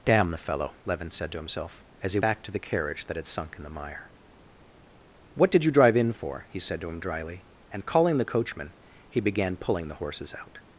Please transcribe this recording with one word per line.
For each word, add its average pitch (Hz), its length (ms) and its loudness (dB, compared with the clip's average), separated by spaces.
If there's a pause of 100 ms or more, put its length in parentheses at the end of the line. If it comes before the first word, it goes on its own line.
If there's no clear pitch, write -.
"Damn 107 280 4
the 80 60 -4
fellow!" 73 360 -4 (100)
Levin 85 280 -4
said 80 200 -6
to 82 60 -8
himself, 80 480 -8 (160)
as 95 120 -2
he 104 60 2
back 110 220 0
to 101 100 -12
the 98 80 -4
carriage 76 460 -4
that 82 100 -6
had 80 120 -6
sunk - 300 -6
in 73 60 -12
the 76 60 -12
mire. 73 400 -12 (1300)
"What 175 160 4
did 160 120 6
you 160 60 4
drive 127 260 8
in 117 160 4
for?" 69 360 -8
he - 100 -10
said 85 240 -4
to 85 80 -6
him 82 80 -8
dryly, 85 480 -8 (240)
and 101 160 -8
calling 165 320 4
the 117 80 2
coachman, 76 480 -4 (340)
he - 120 0
began 98 360 0
pulling 87 320 -2
the 73 140 -10
horses 73 320 -8
out. - 240 -16 (200)